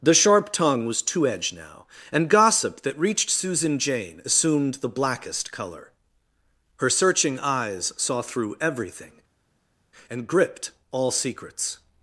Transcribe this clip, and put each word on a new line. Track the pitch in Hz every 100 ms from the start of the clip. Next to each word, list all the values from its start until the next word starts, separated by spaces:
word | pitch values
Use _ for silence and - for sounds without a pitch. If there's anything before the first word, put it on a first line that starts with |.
The | 139
sharp | 165 208 208 208
tongue | - 160 127 113
was | 113
two | - 180 135
edged | 98 -
now, | 85 78 76 - - -
and | 147 160
gossip | 214 220 - 165 -
that | 135 147
reached | 190 208 -
Susan | - 185 175 160 143
Jane | 143 123 90 82
assumed | - - 160 147 139
the | 127 123
blackest | 127 135 123 - - -
color. | - 98 78 - _ _ _ _ _ _ _ _ _
Her | 131
searching | - 185 175 151 127
eyes | 143 131 110 95 - -
saw | - 123
through | 120 127 107 -
everything, | 160 139 - - - _ _ _ _ _ _ _ _ - _
and | 120 120
gripped | 170 175 - - _ _
all | 131 127
secrets. | - 135 117 - - - - _ _